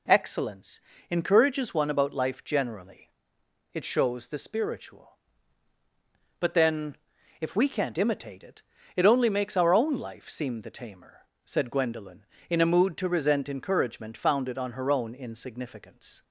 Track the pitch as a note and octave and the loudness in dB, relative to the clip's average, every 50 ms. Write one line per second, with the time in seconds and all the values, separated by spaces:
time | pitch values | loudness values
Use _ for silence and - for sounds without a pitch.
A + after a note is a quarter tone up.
0 | _ - F#3+ G#3 - - - - C#3 A2 G2+ G2 - - - - _ _ - - | _ 4 4 4 4 0 -2 -2 -4 -4 -6 -8 -10 -10 -10 -10 _ _ -20 -20
1 | _ _ F3 F3 E3+ - G3 G#3+ C4 C#4+ - C#4 B3+ - - D#3 D3 D3+ D3 C#3 | _ _ -2 -2 2 6 6 6 6 6 2 -2 -4 -2 -2 -2 -2 0 0 0
2 | C#3 C#3+ C#3+ C#3 B2+ C3 C3 - _ - D3+ C#3+ C3 A#2+ A2+ F#2+ F2+ F#2 E2+ - | 0 0 0 -2 -2 -2 -2 -6 _ -2 0 0 0 -2 -6 -10 -14 -18 -20 -20
3 | _ _ _ _ _ _ _ _ _ _ _ _ _ _ _ E3 C3+ - - D#3 | _ _ _ _ _ _ _ _ _ _ _ _ _ _ _ -6 -4 -2 0 2
4 | C3+ B2 A#2+ B2 - - - C#3 - - - A3 A3 E3+ A#2 G2 - - - - | 2 0 0 -4 -8 -8 -6 -6 -6 -4 -2 -4 -2 -2 -4 -6 -10 -16 -16 -20
5 | - - _ _ _ _ _ _ _ _ _ _ _ _ _ _ _ _ _ _ | -20 -20 _ _ _ _ _ _ _ _ _ _ _ _ _ _ _ _ _ _
6 | _ _ _ _ _ _ _ _ F3+ E3+ E3+ F3 D#3+ D#3+ D#3 D#3 D3+ D3+ C#3 _ | _ _ _ _ _ _ _ _ -4 0 4 4 4 4 2 -2 -6 -8 -10 _
7 | _ _ _ _ _ _ _ _ D#3+ D#3 - - C4+ C#4 - - E3 B2 A2 - | _ _ _ _ _ _ _ _ -8 -4 0 0 0 2 2 -2 -2 -2 0 0
8 | G3+ A#3+ G#3+ - - A2+ F#2+ F#2+ - D#2+ - - _ _ _ _ - - _ - | 0 0 0 -4 -6 -14 -12 -14 -18 -20 -20 -20 _ _ _ _ -20 -6 _ 4
9 | F3 G3+ A#3+ B3+ B3 A3+ G3 G3+ G3+ G3+ - F#3 F3 E3+ F3 G#3+ C#4 D#4+ C#4 D3 | 6 6 6 6 2 2 2 0 -2 0 0 2 4 6 6 4 4 2 -2 -4
10 | G#2 G2 F#2+ - - - - - D#3 C3+ A#2+ A2+ G#2 A2+ - - C3 A2 G2 F2+ | -4 -8 -10 -12 -8 -6 -4 -2 -2 -2 -4 -6 -8 -8 -8 -8 -10 -10 -12 -16
11 | E2+ - - - _ _ _ _ _ - - D#3+ C3+ A#2+ C3+ C#3 C3 A#2+ A2+ A2+ | -20 -20 -20 -20 _ _ _ _ _ -2 -2 -2 -2 0 0 0 0 0 -4 -8
12 | G2+ F#2+ F2+ F#2+ _ _ _ - - _ F3 E3 E3 E3+ E3+ F3 F#3 G3 D#3 - | -10 -12 -16 -18 _ _ _ -20 -6 _ 2 2 4 4 6 6 4 4 2 -2
13 | F#3+ F3+ F3 E3+ C3+ D3 D3 C#3+ C3+ - C#3 C3+ - - F#3+ F3 C3+ A#2 - - | -2 0 0 2 4 2 2 2 0 -4 -6 -6 -2 0 2 2 2 0 -2 -8
14 | A2+ A2 A2 - - E3 D3 C#3 C3 B2+ A#2+ C3 B2+ B2 A2+ C3 C3 C3+ C#3+ C3 | -10 -12 -10 -2 0 0 2 2 -2 -4 -4 -4 -6 -6 -6 -4 0 0 2 0
15 | A#2 A2 A#2+ C3+ C3+ A#2 A2+ - - C3 A2 B2 B2 - - G#2+ - F#2 F#2 _ | 0 -4 -8 -10 -10 -6 -4 -4 -4 -4 -6 -8 -10 -10 -12 -18 -18 -18 -16 _
16 | - - - - _ _ | -10 -10 -10 -10 _ _